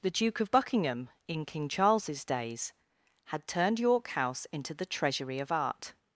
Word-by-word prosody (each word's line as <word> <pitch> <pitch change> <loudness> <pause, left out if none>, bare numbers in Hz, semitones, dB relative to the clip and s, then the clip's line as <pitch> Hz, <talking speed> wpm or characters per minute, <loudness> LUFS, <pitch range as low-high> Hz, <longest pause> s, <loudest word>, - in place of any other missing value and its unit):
The 190 - +2
Duke 225 +5 +1
of 220 -3 0
Buckingham, 155 - +2 0.2
in 155 -2 -4
King 150 0 -5
Charles's 190 -5 +3
days, 115 -3 -3 0.5
had 155 -1 -6
turned 185 +8 +2
York 240 0 +4
House 130 0 -1
into 150 0 -7
the 185 +4 -5
treasury 135 -6 -1
of 140 0 -5
art. - - -1
155 Hz, 165 wpm, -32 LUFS, 135-205 Hz, 0.5 s, York